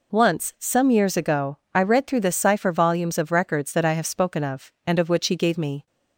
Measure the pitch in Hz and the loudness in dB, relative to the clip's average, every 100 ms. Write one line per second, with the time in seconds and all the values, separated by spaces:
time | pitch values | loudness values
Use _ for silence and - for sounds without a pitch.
0 | _ 208 233 160 - _ - 240 269 226 | _ 2 2 2 -8 _ -2 2 4 4
1 | 196 175 156 147 139 147 _ 185 190 247 | 2 0 0 -2 -2 -10 _ -2 2 2
2 | 277 262 190 - 196 208 190 165 170 170 | 2 -2 0 0 0 2 0 2 2 2
3 | 170 165 151 170 185 151 143 170 165 160 | -2 -4 0 -2 0 -4 -2 0 0 -2
4 | 156 - 180 165 143 135 - _ - 175 | -4 -4 -2 -2 -6 -8 -14 _ -2 0
5 | 165 170 - 175 170 170 147 143 _ _ | 2 0 0 0 0 0 -4 -6 _ _
6 | _ | _